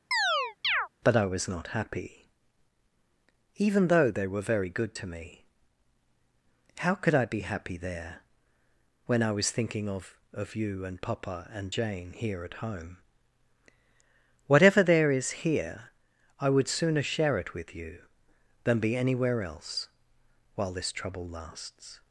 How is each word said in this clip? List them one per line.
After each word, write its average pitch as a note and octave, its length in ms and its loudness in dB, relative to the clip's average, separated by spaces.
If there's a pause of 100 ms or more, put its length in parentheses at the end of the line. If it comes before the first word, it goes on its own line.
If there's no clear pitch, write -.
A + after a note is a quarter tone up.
(1040)
"But A#2+ 140 6
I G#2 80 4
was F2+ 220 -4
not F2+ 280 -8
happy; - 500 -6 (1300)
even G3+ 320 4
though D#3+ 220 6
they G2 160 0
were G2 160 -2
very G2 280 0
good A2 260 -4
to G2 120 -10
me. E2 380 -14 (1300)
How F3+ 160 2
could D#3 220 2
I B2 100 4
be G#2+ 160 -4
happy F#2 340 -6
there E2+ 460 -10 (880)
when A#2 160 4
I A2 80 2
was G2+ 180 0
thinking G#2 400 -2
of F#2+ 280 -8 (140)
of G#2 240 -8
you G2+ 300 -4
and F#2 160 -8
papa - 500 -6
and G2 220 -8
Jane F#2+ 420 -4
here G2 300 -4
at - 220 -10
home? F2+ 320 -10 (1500)
Whatever F#3+ 360 8
there D#3+ 280 6
is - 340 -2
here, G2 460 -2 (500)
I C#3 80 2
would C3+ 200 4
sooner D#3 340 2
share C#3+ 360 0
it - 140 -6
with E2+ 220 -12
you E2 280 -12 (600)
than A#2 160 2
be A2 160 0
anywhere B2 460 0
else, - 460 -8 (680)
while F#2+ 180 -2
this F2+ 200 -6
trouble F2+ 360 -8
lasts." - 800 -14